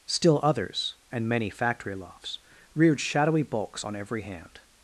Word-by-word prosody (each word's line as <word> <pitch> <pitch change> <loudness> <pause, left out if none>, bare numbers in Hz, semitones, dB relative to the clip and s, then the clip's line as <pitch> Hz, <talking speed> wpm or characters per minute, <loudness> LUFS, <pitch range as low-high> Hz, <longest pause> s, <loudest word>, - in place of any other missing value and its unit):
Still 165 -5 +5
others, 150 +1 0 0.2
and 115 -3 -3
many 115 -4 0
factory 120 -3 -2
lofts, 90 -2 -10 0.3
reared 155 -3 +6
shadowy 150 +1 +3
bulks 110 -7 -5
on 105 0 -7
every 105 +2 -6
hand. 95 -5 -14
120 Hz, 150 wpm, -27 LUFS, 100-150 Hz, 0.3 s, reared